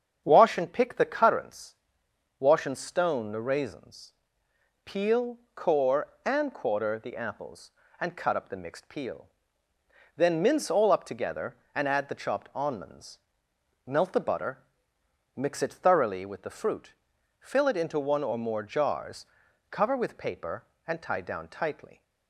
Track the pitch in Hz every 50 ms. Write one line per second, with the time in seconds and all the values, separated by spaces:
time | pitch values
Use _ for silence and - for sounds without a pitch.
0 | _ _ _ _ _ - 151 180 226 214 - - 170 165 - - 254 247 - -
1 | 160 - - - 226 220 147 85 - 60 - - - - _ _ _ _ _ _
2 | _ _ _ _ _ _ _ _ 135 135 156 156 - 147 131 - - - _ 180
3 | 175 170 151 123 110 104 104 110 113 131 139 147 143 107 82 - - - - -
4 | - - _ _ _ _ _ _ _ _ _ _ _ _ _ _ _ - - 196
5 | 202 214 226 247 247 240 240 - _ _ _ - - 185 160 143 135 127 131 151
6 | 143 - _ _ _ 220 262 294 302 277 - - - 123 104 104 110 107 110 110
7 | - 123 - 98 117 107 - - 87 64 - - - - _ _ _ _ _ _
8 | 165 175 165 - - 127 104 101 - _ 101 95 85 85 - - _ _ - 156
9 | 135 107 85 - - _ _ _ _ _ _ _ _ _ _ _ _ _ _ _
10 | - _ _ - 165 175 165 160 175 240 311 294 - - 165 196 220 208 170 -
11 | - - 123 113 - 87 78 82 87 120 - _ _ _ _ 135 147 139 139 143
12 | 139 - 135 - - 143 107 101 - - _ 127 139 147 127 98 73 - - 69
13 | - - - _ _ _ _ _ _ _ _ _ _ _ _ _ _ 127 135 151
14 | 185 175 - - - - 92 80 85 120 127 - _ _ _ _ _ _ _ _
15 | _ _ _ _ _ _ _ 120 131 139 - - 143 123 - - - 185 185 165
16 | 127 107 95 92 95 101 98 - - 101 - - - 214 147 82 - - _ _
17 | _ _ _ _ _ _ _ _ _ - - 262 294 277 226 175 165 156 - 151
18 | 139 139 147 147 147 113 117 117 117 117 110 107 104 101 - 147 147 127 90 64
19 | 57 92 98 - - _ _ _ _ _ _ _ _ _ - - 202 226 277 254
20 | 220 156 - - - 127 92 - - 82 90 120 _ _ _ _ _ - 165 160
21 | - - 107 95 92 110 98 82 82 82 - - 170 156 - - - 82 - _
22 | _ _ _ _ _